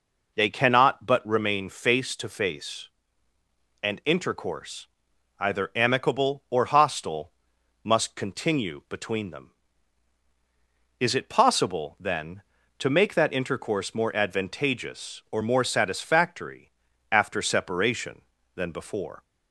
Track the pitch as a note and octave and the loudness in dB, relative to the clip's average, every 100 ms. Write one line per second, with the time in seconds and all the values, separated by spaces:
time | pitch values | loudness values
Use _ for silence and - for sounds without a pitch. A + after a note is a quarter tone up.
0 | _ _ _ - G#2+ - C3 B2 C3+ - | _ _ _ 0 0 4 6 8 6 4
1 | G#2 B2+ G#2+ A2 G#2+ G2+ F#2+ - B2 B2 | 2 2 2 0 0 -2 -6 -2 0 2
2 | B2+ - A2 - G2 D2 - - - _ | -2 -10 -10 -4 -4 -4 -12 -14 -16 _
3 | _ _ _ _ _ _ _ _ G#2 G2+ | _ _ _ _ _ _ _ _ -6 -4
4 | - F3 C3 G#2 G2 D2 - - - _ | 0 0 -2 -6 -8 -10 -12 -16 -18 _
5 | _ _ _ _ G2 F#2+ F#2+ A2+ A#2+ C3 | _ _ _ _ -4 -2 -4 2 2 2
6 | - B2+ C3+ C#3 _ B2+ - D3 D3 - | 0 0 0 -2 _ 0 4 4 4 0
7 | F#2 D#2 D2+ _ _ _ _ _ G#2+ A2+ | -6 -8 -10 _ _ _ _ _ 2 2
8 | - - G#2 - E3 D3+ F#2+ C#2+ _ G2 | 2 -6 -8 -4 -2 0 -2 -8 _ -12
9 | - A2 G2+ D2 C2 _ _ _ _ _ | -6 -6 -6 -12 -18 _ _ _ _ _
10 | _ _ _ _ _ _ _ _ _ _ | _ _ _ _ _ _ _ _ _ _
11 | B2 B2 - - B3+ - A#2+ F2+ D2+ - | 0 0 0 4 4 4 0 -2 -8 -8
12 | F#2 E2+ D#2 F#2+ _ _ _ _ C#3 D#3 | -4 -4 -6 -16 _ _ _ _ 0 2
13 | G#3+ - D3+ C3 B2+ B2+ - G2+ F2+ A2 | 2 2 0 0 -4 -6 -2 -4 -4 -4
14 | A2 G#2 G#2 F#2+ F#2+ - C#3 D#3+ C#2+ C2 | -2 0 0 -2 -4 -4 -4 -2 -8 -12
15 | - - _ A2 A2 B2+ A#2+ B2 G2 F#2 | -14 -16 _ -4 2 2 2 0 0 -2
16 | - D#3+ F3 - D2+ C2 _ _ _ _ | 2 2 2 -4 -14 -14 _ _ _ _
17 | _ A2 G2+ G#2+ - G#2 - F2+ A2 A#2+ | _ 2 2 -2 0 -2 0 0 0 -2
18 | - - _ _ _ - E2+ D#2+ - G#2 | -8 -14 _ _ _ -8 -8 -8 -8 -8
19 | D#2 - _ _ _ | -8 -12 _ _ _